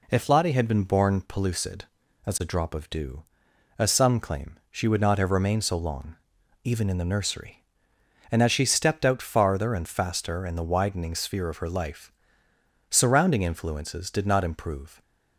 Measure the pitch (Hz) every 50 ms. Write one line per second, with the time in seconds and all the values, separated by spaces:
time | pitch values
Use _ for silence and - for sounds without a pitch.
0 | _ - 117 117 - - 143 151 175 175 131 127 120 110 113 104 95 92 - 98
1 | 98 98 98 95 - - - 98 98 92 87 - - - - - - _ _ _
2 | _ _ _ _ _ 107 98 - 92 85 - 87 82 82 - 78 76 _ - 82
3 | 73 65 64 76 - _ _ _ _ _ _ _ _ _ _ - 113 104 - -
4 | 135 127 123 110 - - 85 69 69 67 - _ _ _ - - - 110 110 101
5 | 107 104 101 98 95 92 98 92 95 98 107 110 - - 90 85 82 80 73 67
6 | 69 76 80 _ _ _ _ _ _ _ _ _ _ 120 120 113 107 98 92 90
7 | 87 87 98 104 92 - - - - - - _ _ _ _ _ _ _ _ _
8 | _ _ _ _ _ - - 113 117 117 - - 135 120 - - - 156 - -
9 | - 131 131 - - - - 117 104 98 98 92 104 117 117 90 82 - - -
10 | 92 90 87 - - - 85 90 95 90 85 82 82 82 87 90 98 101 95 90
11 | 85 82 82 - - - - 98 90 82 76 - - 85 90 92 85 73 71 -
12 | - - _ _ _ _ _ _ _ _ _ _ _ _ _ _ _ _ - -
13 | - 120 127 143 170 190 151 104 92 85 82 - - 82 76 73 76 - - 85
14 | 87 - - 104 98 104 98 98 90 85 80 - - 85 76 67 71 - - -
15 | _ _ _ _ _ _ _